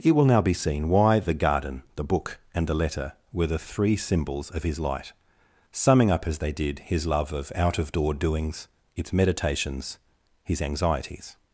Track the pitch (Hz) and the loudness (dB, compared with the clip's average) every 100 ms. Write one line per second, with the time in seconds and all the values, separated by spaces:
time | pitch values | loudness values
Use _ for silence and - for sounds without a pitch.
0 | 165 151 139 117 92 85 82 73 78 95 | 6 6 6 6 4 0 -2 -2 2 4
1 | 107 110 87 78 80 73 67 67 _ - | 6 4 2 0 0 0 -4 -12 _ -10
2 | 76 90 - - _ 87 80 80 80 - | -2 -2 -2 -16 _ -4 -2 0 -2 -4
3 | 69 - _ 87 80 80 - - 104 104 | -10 -12 _ -4 -2 -2 -6 -2 0 0
4 | - 90 71 71 71 80 85 76 73 67 | 0 -2 0 -6 -6 -4 -4 -4 -4 -4
5 | - _ _ _ _ _ _ - - 131 | -10 _ _ _ _ _ _ 0 4 6
6 | 110 85 82 76 76 76 73 69 - 87 | 6 2 0 -4 -6 -4 -4 -6 -4 -2
7 | 80 76 73 73 71 - 87 85 78 85 | 0 -2 -2 -6 -6 0 0 0 -4 -2
8 | 76 71 80 78 78 - - _ _ - | -2 0 -2 -2 -4 -8 -16 _ _ -10
9 | - 90 95 87 78 71 76 67 - - | -2 2 2 2 -2 -4 -6 -8 -10 -16
10 | _ _ _ _ - 80 73 71 85 71 | _ _ _ _ -6 -4 -2 -2 0 -2
11 | - - - - _ | -6 -14 -16 -20 _